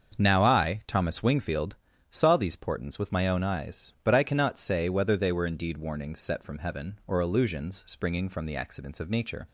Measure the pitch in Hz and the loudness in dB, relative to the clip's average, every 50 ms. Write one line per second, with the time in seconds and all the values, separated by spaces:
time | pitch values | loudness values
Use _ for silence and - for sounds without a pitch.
0 | _ _ - - 101 101 98 92 101 120 131 104 78 80 95 107 - - - 98 | _ _ -2 2 4 4 6 6 6 6 6 4 4 2 -2 -4 -8 -2 0 0
1 | 90 85 82 - - 117 143 143 - - 78 76 76 101 - _ _ _ _ _ | 0 0 -2 0 0 0 0 0 0 -2 -2 -2 -2 -4 -6 _ _ _ _ _
2 | _ _ - - - 156 170 156 107 85 - _ - - 76 - 64 73 - - | _ _ 0 2 4 6 6 4 2 -2 -4 _ -4 -4 -4 -4 -6 -10 -6 -6
3 | 101 - 101 90 92 92 92 90 92 98 95 82 67 - - - - - _ _ | -4 -2 0 0 2 2 2 0 0 -2 -2 -4 -6 -8 -12 -14 -16 -18 _ _
4 | _ 113 110 131 143 - 147 143 143 127 - - - - 98 85 82 90 92 95 | _ 4 4 4 4 2 2 2 2 0 0 -2 0 0 2 2 2 2 2 0
5 | 98 98 107 92 98 92 90 87 85 85 82 76 85 82 78 76 78 78 76 76 | 2 2 2 2 2 0 2 2 0 -2 -2 -4 -4 -4 -4 -4 -6 -6 -6 -6
6 | 71 76 78 - - - - - - - 73 73 80 87 80 73 73 90 101 - | -6 -6 -6 -6 -4 -4 -4 -4 -6 -10 -10 -6 -6 -6 -4 -4 -8 -8 -10 -12
7 | _ - 98 87 87 87 92 123 131 101 85 71 71 87 95 - - - - _ | _ -2 0 0 2 2 2 2 2 0 -2 -4 -6 -6 -6 -8 -8 -10 -8 _
8 | - 87 85 87 95 92 - 87 78 78 73 65 62 - - - 69 69 71 - | -4 -2 -2 -2 -2 -4 -4 -6 -6 -4 -6 -6 -6 -8 -10 -12 -12 -12 -8 -8
9 | - 80 107 117 113 - - - - _ | -6 -2 -2 -2 -2 -4 -8 -10 -12 _